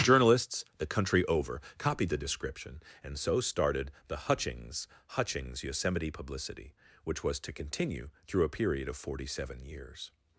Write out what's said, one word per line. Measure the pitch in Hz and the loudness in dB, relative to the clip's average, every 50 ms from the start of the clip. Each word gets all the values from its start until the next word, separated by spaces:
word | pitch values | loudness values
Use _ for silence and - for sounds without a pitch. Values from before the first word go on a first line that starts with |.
Journalists | - 127 131 135 123 113 120 127 - - - - - - _ - | 8 8 8 10 10 8 8 6 4 -4 -6 -8 -8 -12 _ -8
the | 80 | -6
country | - - 107 98 - - 92 - | 0 0 0 2 4 4 4 4
over | - 85 78 67 64 62 71 - - - | 4 2 2 2 0 -6 -8 -10 -14 -14
copied | - - 147 147 - 107 82 | -4 -2 -2 0 0 0 0
the | 78 | 0
description, | 69 69 69 - - - 69 - - - - 65 76 - - - - - | -2 -2 -4 -4 -4 -4 -8 -8 -8 -12 -12 -14 -14 -16 -20 -20 -16 -12
and | 71 69 67 | -10 -8 -4
so | - 82 82 127 | 0 2 2 2
started | 123 - - - 80 71 71 67 69 67 - - _ | 0 0 0 2 2 2 2 0 -2 -4 -10 -18 _
the | - 78 | -8 -8
Hutchings | 71 - - 139 - - - 62 58 58 58 - - - _ - - _ - | -6 0 0 0 2 0 -6 -6 -8 -12 -10 -10 -10 -10 _ -16 -20 _ -4
Hutchings | - - 117 - - 69 65 62 64 - - | -2 -2 -2 0 -2 -4 -6 -6 -8 -6 -6
Yosemite | 67 67 - - 92 92 87 80 78 | -4 -4 -2 -2 0 0 0 -2 -2
publicity, | 71 - 71 69 69 65 - - - - 52 - - _ _ - - - _ | -4 -6 -8 -8 -6 -6 -6 -8 -10 -12 -14 -16 -18 _ _ -20 -20 -8 _
which | 80 78 - - | -4 -4 0 0
was | 76 69 - | 0 0 0
to | - - - | -6 -10 -8
continue | - 76 73 - - 175 147 82 60 60 69 _ _ _ | -8 -8 -6 -2 -2 -2 -2 -2 -6 -8 -12 _ _ _
through | - - 92 82 | 0 4 4 4
a | 73 | 4
period | - - 117 95 73 67 65 | 2 0 0 0 0 0 -2
of | 64 64 | -6 -8
forty | - - - 67 69 67 | -6 -6 -6 -6 -6 -6
seven | 65 - - 71 64 62 62 | -6 -6 -6 -6 -8 -8 -12
years. | 64 69 78 69 65 60 55 - - - _ _ _ _ _ | -12 -12 -12 -12 -14 -14 -14 -14 -14 -14 _ _ _ _ _